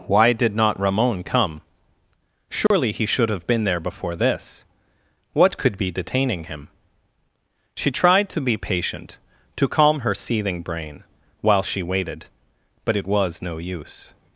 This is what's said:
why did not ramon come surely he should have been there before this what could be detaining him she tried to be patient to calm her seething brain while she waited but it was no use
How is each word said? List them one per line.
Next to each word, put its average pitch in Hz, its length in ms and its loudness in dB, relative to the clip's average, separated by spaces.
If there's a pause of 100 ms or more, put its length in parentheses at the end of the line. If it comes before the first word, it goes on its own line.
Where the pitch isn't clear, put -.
why 110 260 6
did 113 220 0
not 110 240 2
ramon 98 440 0
come 87 380 -2 (880)
surely 165 420 2
he 107 140 -2
should 113 240 0
have 98 180 -4
been 113 180 0
there 90 140 2
before 85 360 -6
this 110 480 -2 (720)
what 180 240 4
could 104 200 0
be 92 140 -2
detaining 95 540 -4
him 71 240 -12 (1040)
she - 160 0
tried 190 380 4
to - 120 -4
be 127 160 0
patient - 600 -4 (360)
to 139 120 2
calm 151 340 4
her 107 140 0
seething 101 460 -2
brain 82 420 -8 (380)
while 101 220 4
she - 200 -4
waited 85 440 -4 (560)
but 104 140 0
it 95 100 -4
was 98 340 0
no 85 160 -6
use 85 560 -10 (220)